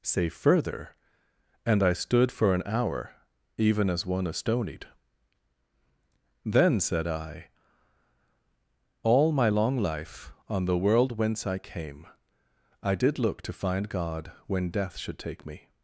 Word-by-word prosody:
Say 85 - 0
further. - - +1 0.7
And 105 -4 +4
I 90 -1 +5
stood 125 +6 +3
for 100 -6 +3
an 90 - -1
hour, 115 +3 -2 0.5
even 110 -2 +3
as 85 -1 -1
one 90 0 -1
astonied. 115 +7 -3 1.6
Then - - +4
said 80 0 0
I, 80 -2 -6 1.5
All 135 +8 +5
my 130 -7 +3
long 110 +5 +2
life 80 -7 -4 0.2
on 95 -2 -2
the 90 -1 +2
world 115 +5 +3
whence 110 0 -1
I 95 -1 -1
came, 75 -6 -10 0.7
I 100 -1 +1
did 135 +8 +1
look 110 -4 -1
to - - -7
find 95 +2 -3
God 85 -4 -5 0.2
when 90 -2 -1
death 95 -1 -3
should - - -8
take - - -9
me. - - -13
100 Hz, 135 wpm, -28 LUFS, 90-115 Hz, 1.6 s, I